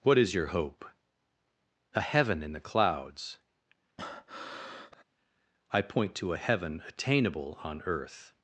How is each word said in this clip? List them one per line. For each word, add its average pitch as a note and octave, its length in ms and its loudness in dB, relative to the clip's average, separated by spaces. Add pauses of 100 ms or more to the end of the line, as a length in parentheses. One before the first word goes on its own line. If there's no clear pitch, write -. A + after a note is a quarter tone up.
What C3+ 140 8
is G#2 160 6
your E2+ 140 0
hope? D#2+ 360 -2 (1080)
A A2 80 0
heaven A2+ 400 2
in D2+ 120 -8
the D2+ 60 -10
clouds. D2 800 -2 (2250)
I G#2 80 6
point G2+ 340 0
to F2+ 180 -2
a D#2+ 60 0
heaven E2+ 500 -2
attainable D#2 760 0
on D2+ 240 -6
earth. D2 440 -6 (120)